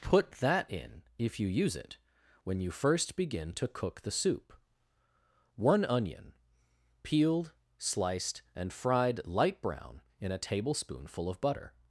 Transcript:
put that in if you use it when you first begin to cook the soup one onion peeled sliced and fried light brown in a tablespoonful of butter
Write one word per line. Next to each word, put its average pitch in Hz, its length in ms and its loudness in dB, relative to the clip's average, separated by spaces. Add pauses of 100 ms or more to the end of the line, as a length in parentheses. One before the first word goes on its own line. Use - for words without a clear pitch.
put - 320 4
that 156 360 2
in 73 340 -8 (140)
if 117 220 -2
you 104 80 2
use 120 280 2
it - 220 -10 (460)
when 95 160 -2
you 90 120 -2
first 165 440 0
begin 87 380 -4
to - 140 -2
cook - 340 -6
the 104 100 -6
soup - 420 -2 (1000)
one 170 300 4
onion 113 480 -2 (720)
peeled 160 500 2 (240)
sliced - 640 -2 (140)
and 90 180 -4
fried 123 520 2
light 120 360 2
brown 65 400 -6 (180)
in 95 120 -2
a 95 80 -4
tablespoonful 90 880 -4
of 92 100 -6
butter - 340 -2 (160)